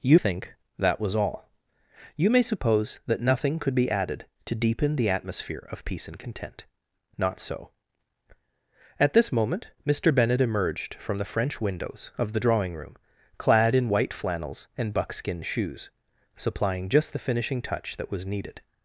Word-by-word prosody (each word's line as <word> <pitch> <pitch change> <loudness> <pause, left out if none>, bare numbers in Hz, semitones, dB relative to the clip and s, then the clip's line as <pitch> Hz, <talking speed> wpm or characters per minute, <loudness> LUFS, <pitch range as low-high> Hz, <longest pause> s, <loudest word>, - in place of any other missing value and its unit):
You 150 +6 +9
think 95 - +2 0.2
that - - +3
was 105 -1 -1
all. 105 -1 -1 0.7
You 190 +9 +3
may 250 0 +7
suppose 115 - +1
that 115 0 0
nothing 135 +5 +2
could 135 -2 -1
be 125 0 +3
added - - -2 0.2
to 115 - -3
deepen 115 +7 +1
the 115 -6 +2
atmosphere 95 0 -3
of - - -10
peace - - -2
and - - -12
content. - - -11 0.5
Not 95 0 0
so. - - -3 1.3
At 145 - +5
this 230 -6 +7
moment, 130 - 0
Mister 145 +2 +4
Bennett 125 0 +4
emerged 110 -6 0
from 100 -1 -5
the 100 - -4
French 115 +2 -1
windows 95 -5 -5
of 105 - -2
the 110 - +1
drawing 110 -7 +2
room, 75 - -11 0.4
clad 115 +2 +5
in 125 -3 +3
white 100 - +2
flannels - - -5
and 110 -4 -3
buckskin 85 -2 -2
shoes, - - -4 0.4
supplying 95 -2 -2
just 150 +1 +4
the - - -3
finishing 125 0 -1
touch - - -5
that - - -7
was 95 -1 -4
needed. 100 0 -6
115 Hz, 165 wpm, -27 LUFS, 100-135 Hz, 1.3 s, You